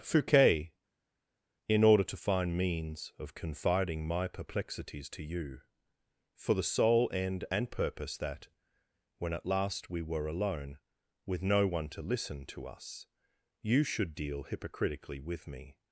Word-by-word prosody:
Fouquet, 135 - +6 1.0
in 110 0 +6
order 105 -2 +9
to 95 - -6
find 90 -2 0
means 80 -3 -3
of - - -10
confiding 80 0 -1
my 90 +3 -1
perplexities 70 -4 -7
to 75 - -9
you, 75 -5 -7 0.7
for - - +1
the - - -1
sole 115 +2 +4
end 95 0 -2
and 105 +6 0
purpose - - -3
that, - - -6 0.7
when 85 -1 -3
at 85 - -6
last 95 0 -1
we 85 -1 -3
were 80 -2 -3
alone, 75 -5 -3 0.5
with 90 -1 -3
no 100 +1 +5
one 80 -4 -3
to - - -9
listen 70 -2 -4
to - - -10
us, - - -11 0.6
you 125 +7 +4
should 100 - -2
deal 70 -2 -5
hypocritically 70 - -5
with 85 +3 -7
me. 70 0 -13
85 Hz, 145 wpm, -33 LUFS, 75-95 Hz, 1.0 s, order